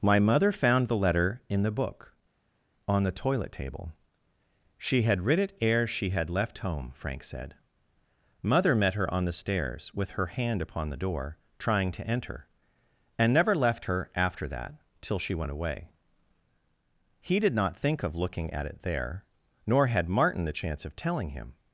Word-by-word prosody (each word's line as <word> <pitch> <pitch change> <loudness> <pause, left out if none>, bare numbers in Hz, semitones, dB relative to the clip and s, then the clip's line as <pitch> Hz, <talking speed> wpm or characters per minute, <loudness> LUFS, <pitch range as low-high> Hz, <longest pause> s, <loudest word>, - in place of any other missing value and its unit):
"My 105 0 +6
mother 115 - +6
found 125 -7 +4
the 115 - +1
letter 95 +3 +2
in 100 0 0
the 110 +2 +1
book, - - -5 0.7
on 100 0 +3
the 95 - +1
toilet 130 +7 -2
table. 80 +5 -9 0.9
She 125 -3 +2
had 100 -5 +3
writ 145 - +4
it 200 0 0
ere 115 +1 +4
she 105 -4 -2
had 95 - -1
left 100 +6 -2
home," 75 -9 -5
Frank - - -7
said. - - -8 0.9
"Mother - - +5
met 100 -3 +3
her 95 -3 -1
on 90 0 +1
the 85 - -1
stairs, 85 -7 -3
with 100 -1 -3
her 95 -2 -2
hand 120 -1 -2
upon 80 -1 -5
the 70 - -7
door, 80 -5 -4 0.2
trying 100 -4 +1
to 90 - -9
enter, 120 +2 -4 0.7
and 115 +1 +4
never 175 - +6
left 120 -7 +1
her 90 0 -2
after 90 0 0
that - - -9 0.2
till - - -3
she - - -2
went 80 -3 -4
away. 80 0 -5 1.3
He 185 +2 +1
did 205 - +3
not 95 -3 0
think 145 +3 0
of - - -3
looking 85 -2 -3
at 75 0 -4
it - - -11
there, 95 +5 -4 0.4
nor 135 +4 +6
had 90 -8 +1
Martin 90 -2 +3
the 75 - -3
chance 75 -2 -5
of - - -11
telling 170 - -2
him. 65 -3 -12
100 Hz, 180 wpm, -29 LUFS, 85-115 Hz, 1.3 s, My